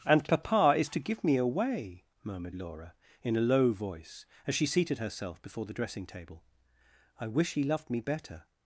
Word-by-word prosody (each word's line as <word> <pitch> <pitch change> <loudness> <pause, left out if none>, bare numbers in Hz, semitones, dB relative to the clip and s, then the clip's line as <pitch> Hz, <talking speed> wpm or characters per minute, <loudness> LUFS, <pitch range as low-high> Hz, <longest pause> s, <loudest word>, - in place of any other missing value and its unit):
"And 150 0 +6
papa 165 0 +5
is 155 -1 +1
to - - -2
give 220 0 -4
me 150 -7 +5
away!" 125 - -1 0.2
murmured 95 -3 -8
Laura, 85 -2 -11 0.3
in 115 -2 0
a 115 +1 +3
low 130 -1 +6
voice, 95 -7 -9 0.2
as - - -1
she 150 - +2
seated 150 -2 +1
herself 110 -2 -7
before 110 - -8
the 110 - -10
dressing 110 -5 -5
table. 90 -2 -15 0.8
"I - - -6
wish 160 +9 0
he 145 - +2
loved 155 +2 -2
me 120 -1 -2
better." 130 - -6
120 Hz, 185 wpm, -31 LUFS, 95-155 Hz, 0.8 s, And